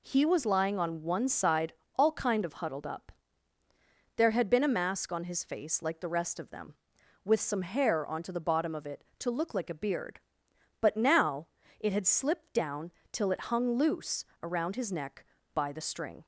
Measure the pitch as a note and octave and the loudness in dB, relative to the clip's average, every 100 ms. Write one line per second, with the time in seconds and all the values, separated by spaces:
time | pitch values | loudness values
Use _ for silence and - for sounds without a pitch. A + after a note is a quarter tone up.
0 | - C4+ D4+ F4 A3+ F#3+ G3 G3+ E3+ E3 | 2 4 4 4 4 2 2 0 -2 -2
1 | D#3+ F#3 B3+ - F3 D#3+ E3 - _ - | -2 0 0 2 2 2 0 -8 _ 2
2 | D#4 D4+ C4 A3 E3+ - D#3+ C3+ D3 C#3 | 2 2 0 0 -2 -4 -6 -6 -8 -10
3 | - _ _ _ _ _ _ _ _ _ | -12 _ _ _ _ _ _ _ _ _
4 | _ - A3+ A3+ G#3 B3 C#4+ G3+ F3+ F#3+ | _ 2 4 4 4 4 4 2 0 -2
5 | - E3+ F3 F3 - A#2+ D3+ - D#3+ E3 | -4 -6 -4 -8 -8 -10 -6 -4 -4 -4
6 | E3+ E3+ F3 - C3+ - E2+ - _ _ | -2 -2 -2 -8 -12 -12 -14 -18 _ _
7 | _ _ F#3+ G#3+ - G3+ F3+ A3 C4 D#3+ | _ _ 0 0 2 -4 -2 0 2 2
8 | D3 D#3+ E3+ F3 E3 D#3+ E3 D#3 D3 C#3+ | -2 -6 -6 -4 0 0 0 -6 -8 -12
9 | _ _ B3+ A#3+ E4 G3+ E3 D#3+ G#3+ E3 | _ _ -4 -2 -2 -4 -4 -6 -4 -4
10 | - - _ _ _ _ _ _ A3 G#3+ | -6 -14 _ _ _ _ _ _ 2 4
11 | A#3+ D#4+ E3 C#3 E3 _ _ _ G#3+ G3 | 4 4 4 -2 -8 _ _ _ -2 2
12 | F#3 - C4+ F4 _ - D#3 C#3+ E3+ _ | 2 2 2 0 _ -2 0 -4 -8 _
13 | _ - G3+ F#3 - A#3 B3 A#3+ D#4 G#3 | _ -2 0 0 0 0 0 2 2 0
14 | - - - _ E3+ E3+ E3+ G#3 A3 F3 | -4 -8 -10 _ -4 -2 -2 -2 -4 -4
15 | C#3 - _ _ _ - C#3+ D3 - - | -4 -10 _ _ _ -2 -2 -4 -8 -6
16 | C#3 D#2 | -8 -8